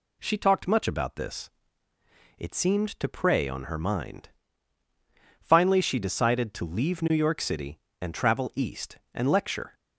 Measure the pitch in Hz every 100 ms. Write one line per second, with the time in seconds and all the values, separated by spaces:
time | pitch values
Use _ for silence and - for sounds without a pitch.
0 | _ _ - 208 196 196 - 214 - 76
1 | 67 - 57 - - _ _ _ _ _
2 | _ _ _ _ 85 - 180 202 208 -
3 | - - 180 120 67 67 65 80 87 98
4 | 57 50 - _ _ _ _ _ _ _
5 | _ _ _ _ _ 165 180 190 - 127
6 | 95 - 117 120 113 - 85 90 151 175
7 | 160 160 156 160 - 76 71 - _ _
8 | 87 - 120 117 127 - 123 - - -
9 | _ - 131 185 - - - _ _